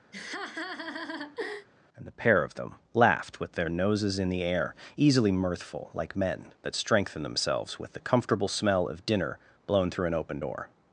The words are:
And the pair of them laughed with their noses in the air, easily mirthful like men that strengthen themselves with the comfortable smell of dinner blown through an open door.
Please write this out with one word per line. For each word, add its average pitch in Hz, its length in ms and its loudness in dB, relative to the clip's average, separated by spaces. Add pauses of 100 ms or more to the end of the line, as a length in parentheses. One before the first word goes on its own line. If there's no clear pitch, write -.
(1900)
And - 120 -14
the 113 40 -14
pair 101 320 4
of 62 120 -8
them 62 200 -10 (180)
laughed 117 460 4
with 87 140 -8
their 87 160 -2
noses 98 480 0
in 95 120 0
the 90 140 0
air, 87 320 0 (200)
easily 131 360 6
mirthful 92 640 -2
like 82 220 -6
men 92 300 0 (160)
that - 140 -8
strengthen 98 480 0
themselves 62 560 -2
with - 140 -10
the - 60 -12
comfortable 110 480 2
smell 95 400 2
of 85 180 -10
dinner 90 340 0 (280)
blown 92 240 4
through 90 160 -2
an 82 60 0
open 78 260 -4
door. 64 320 -6 (240)